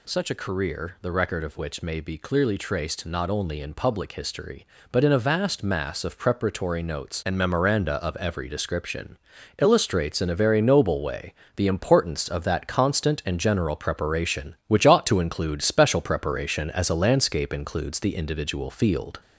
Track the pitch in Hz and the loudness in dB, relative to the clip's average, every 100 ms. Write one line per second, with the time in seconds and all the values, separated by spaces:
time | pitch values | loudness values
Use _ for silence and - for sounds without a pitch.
0 | - 180 175 - - 95 92 71 85 - | -4 -4 -2 -6 -4 -2 -2 -2 -8 -8
1 | 90 90 90 85 78 - 73 - 85 80 | -4 0 0 -2 -4 -6 -8 -6 -6 -6
2 | 78 80 - 139 131 101 - 92 76 - | -6 -10 -2 0 2 0 -4 -4 -4 -6
3 | - 87 87 104 90 76 73 78 131 101 | -4 -4 -2 -2 -2 -6 -8 -2 -2 -2
4 | 82 - - - - - _ - - 123 | -8 -8 -8 -10 -12 -14 _ -20 -2 2
5 | 147 139 117 165 196 - 98 87 71 - | 4 4 2 0 -2 -2 -2 -2 -2 -6
6 | 87 - 123 120 107 - 90 85 82 73 | -6 0 0 0 -2 -2 -2 -2 -4 -6
7 | 67 - - 95 92 87 92 107 80 73 | -6 -6 -2 0 2 4 4 2 0 -2
8 | 82 - 90 - 65 73 - 87 - - | -4 -4 -6 -4 -8 -6 -4 -4 -4 -10
9 | - - _ - - - 190 233 - 92 | -10 -18 _ -20 -20 2 4 4 4 0
10 | 73 - 90 87 110 110 113 143 101 73 | 0 0 -2 2 4 4 6 6 6 0
11 | 71 50 - _ - - 98 92 - - | -2 -6 -12 _ -14 0 0 0 4 4
12 | 85 73 - 90 90 85 - - 135 139 | 4 -4 -2 -2 0 -2 0 0 2 2
13 | 147 151 - 87 107 101 80 76 - 78 | 0 -2 -2 0 2 2 0 -2 -4 -2
14 | 76 80 87 - 73 - _ 107 143 170 | 0 0 -2 -4 -8 -16 _ 4 6 6
15 | - 98 85 - - 76 - - 147 90 | 4 2 2 -2 -4 0 0 4 4 2
16 | - 73 80 69 71 - 76 90 87 82 | 0 -2 -2 -4 -4 -4 -4 0 0 2
17 | 101 135 - 82 - 82 - 82 71 - | 4 4 2 0 -2 -4 -4 -6 -4 -2
18 | 101 87 78 78 73 73 67 - 113 71 | -2 -2 -4 -4 -4 -4 -6 0 2 2
19 | - - _ | -4 -14 _